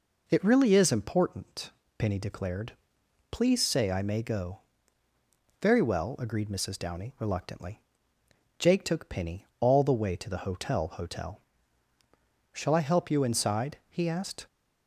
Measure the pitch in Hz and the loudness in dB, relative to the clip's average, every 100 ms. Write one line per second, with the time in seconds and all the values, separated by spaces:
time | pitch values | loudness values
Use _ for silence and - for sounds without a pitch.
0 | _ _ _ 160 190 254 254 196 185 113 | _ _ _ 2 6 6 8 6 6 2
1 | - 180 180 - - - - _ _ _ | 0 0 0 -2 -14 -14 -16 _ _ _
2 | 110 98 98 - 95 90 113 - _ _ | -2 0 -4 -6 -6 -4 -8 -14 _ _
3 | _ _ _ - 247 247 - 139 101 95 | _ _ _ -2 0 2 2 2 2 0
4 | 101 107 117 107 87 95 _ _ _ _ | 0 -2 -2 -4 -4 -10 _ _ _ _
5 | _ _ _ _ _ _ 196 240 135 87 | _ _ _ _ _ _ 4 4 4 0
6 | 92 139 120 110 104 98 - 98 87 87 | -2 -6 -4 -4 -4 -4 -6 -6 -6 -6
7 | 110 _ 110 87 - - 90 107 _ _ | -10 _ -2 -2 -4 -12 -12 -14 _ _
8 | _ _ _ _ _ _ 170 190 - 160 | _ _ _ _ _ _ 2 4 0 -4
9 | - - 85 90 _ _ 123 139 143 120 | -4 -6 -6 -8 _ _ 4 4 4 2
10 | 101 87 - 92 101 90 - 117 80 - | 0 -4 -6 -6 -6 -6 -4 -2 -4 -6
11 | 87 - 82 101 _ _ _ _ _ _ | -10 -8 -10 -14 _ _ _ _ _ _
12 | _ _ _ _ _ - 143 160 143 175 | _ _ _ _ _ -6 0 0 2 0
13 | - 147 127 113 110 104 139 - _ - | 0 0 0 0 0 -2 -4 -10 _ -6
14 | 170 170 190 - - _ _ _ | -4 -4 -8 -12 -18 _ _ _